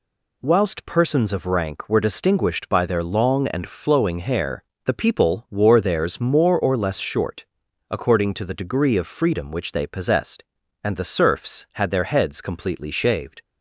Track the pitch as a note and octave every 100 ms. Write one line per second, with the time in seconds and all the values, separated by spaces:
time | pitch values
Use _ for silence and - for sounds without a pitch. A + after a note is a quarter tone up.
0 | _ _ _ _ C3 F3+ G#3 - - E3
1 | E3+ C#3 G#2+ F#2+ F2+ F2+ D#2+ D2+ - G#2+
2 | G2+ - F#3+ G3 G2+ - - F#2 F2+ F2
3 | E2+ G#2 B2 C3+ C3+ F2 F2+ - - C#3+
4 | G2+ F2 F#2+ A#2+ C#2+ B1 _ _ - A#2
5 | A3 A3+ E2+ F#2+ _ G2+ G#2+ A#2 G2+ D#2+
6 | E2+ - A#2+ D3 E3+ F3+ C3 B2+ G2 -
7 | - B2 E2 - _ _ _ _ _ G2+
8 | - A2 G2+ G2 F#2 E2+ F#2 C3 C#3+ G#2
9 | E2 - E3+ C3+ C#2+ E2 - E2 D2 F#2
10 | F#2 G2 - - _ _ _ _ G#2 G2
11 | F#2 - E3 C#2 - - - - G2 F#2
12 | E2+ C#3+ E2 D2 - E2+ G2 - D2+ -
13 | A#2+ F#2+ C2 - _ _